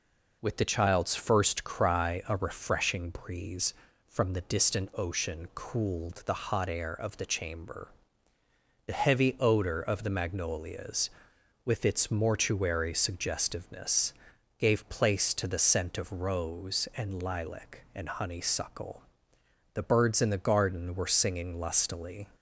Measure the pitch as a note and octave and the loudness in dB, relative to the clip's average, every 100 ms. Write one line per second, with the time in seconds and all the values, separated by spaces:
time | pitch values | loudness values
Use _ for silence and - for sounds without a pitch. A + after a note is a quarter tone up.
0 | _ _ _ _ G#2+ - - - G2+ F#2 | _ _ _ _ -6 -2 -2 2 4 4
1 | E2+ - - A2 G2 - - - F#2+ F2 | 2 -2 4 6 6 0 -4 0 2 4
2 | E2+ F2+ - G2 E2+ - - E2+ - F#2+ | 0 -2 -2 -2 -2 -6 -2 0 0 -2
3 | E2+ - - F2 F2+ F2+ - - - _ | -6 -8 -10 -8 -6 -2 -2 -4 -20 _
4 | _ - F#2+ F#2 - G#2 - G#2+ F#2+ - | _ -2 0 -2 -2 2 2 2 -4 -4
5 | F2 - - D#2+ D#2+ - - A#2+ G#2 F2 | -4 -2 -4 -6 -10 -12 -6 -2 0 -2
6 | E2 - - F#2 - G2+ F#2 E2+ D#2+ - | -6 -8 -6 -4 -2 -2 0 -2 -4 -6
7 | G#2 - F#2 - E2 E2 D#2+ - - - | -8 -6 -4 -4 -6 -10 -12 -12 -14 -20
8 | _ _ _ _ _ _ _ _ - G2 | _ _ _ _ _ _ _ _ -8 0
9 | D3 C3 C3 - A#2+ A2 F2+ E2 - G#2 | 2 4 2 4 4 4 2 -2 -2 -4
10 | G#2+ F#2+ E2+ G2 E2+ D#2 E2 F2+ - - | -2 -2 -2 -4 -4 -4 -6 -10 -6 -4
11 | - - - _ _ _ - A2 G#2+ - | -4 -6 -20 _ _ _ -2 0 2 2
12 | - G#2+ A2 G#2+ - G2+ F#2 E2 E2 D#2+ | 2 2 2 2 0 0 0 0 0 2
13 | - F#2 - E2 - E2+ F2+ - - - | 0 0 -6 -2 -2 -2 -10 -10 0 2
14 | - - - _ _ _ A2 G#2+ - - | 2 -4 -20 _ _ _ 2 2 -2 0
15 | A2+ G2+ - - F#2+ F#2 - G#2 F2 - | 2 4 0 0 -2 2 4 4 2 -6
16 | F2 F#2 F#2 F#2 E2 E2+ F#2+ - - - | -6 -4 -2 -2 -2 -6 -4 -4 -4 -6
17 | G#2 F#2 F2+ F2+ E2 - - - - - | -6 -4 -4 -4 -6 -10 -14 -20 -16 -10
18 | E2+ - F#2+ F2 - - - - - - | -8 -6 -6 -4 0 0 -2 -10 -12 -12
19 | _ _ _ _ _ _ _ - - A#2 | _ _ _ _ _ _ _ -8 4 4
20 | A#2 A2 A2+ G2 - G#2 G2 F2+ F2 F2+ | 6 4 2 2 4 4 4 0 -6 -4
21 | F2 - G#2 F2 F2 E2+ E2+ - - F2 | 2 4 2 0 -6 -6 2 2 2 -4
22 | E2+ G2 G2+ _ | -10 -12 -14 _